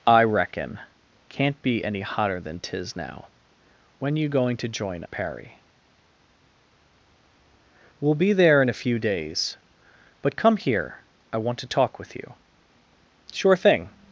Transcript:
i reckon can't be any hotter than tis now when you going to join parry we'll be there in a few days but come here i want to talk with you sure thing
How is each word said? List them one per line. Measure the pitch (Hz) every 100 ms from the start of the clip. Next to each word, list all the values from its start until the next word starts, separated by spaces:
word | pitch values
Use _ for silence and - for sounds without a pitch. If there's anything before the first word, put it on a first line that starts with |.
| -
i | 113
reckon | 113 104 90 - 67 - - _ _ _ _
can't | - 139 143
be | 131 113
any | 104 101
hotter | 95 - 104 90
than | 80 85
tis | - 95 90
now | 90 67 64 - _ _ _ _ _ _ _
when | 139 156
you | 151
going | 143 123 123
to | 120
join | 113 101 87 -
parry | - 90 62 53 - _ _ _ _ _ _ _ _ _ _ _ _ _ _ _ _ _ _ _ _ _ _ _ _
we'll | 147
be | 151 196
there | 190 175 143
in | 127
a |
few | 107 123 117
days | 110 92 78 - - - _ _ _ _ _ _
but | 143 -
come | 226 214
here | - 104 67 - _ _ _
i | 113
want | 113 120
to | 123
talk | - 123 -
with | -
you | - - - _ _ _ _ _ _ _ _ -
sure | - 196 185
thing | 208 113 90 - -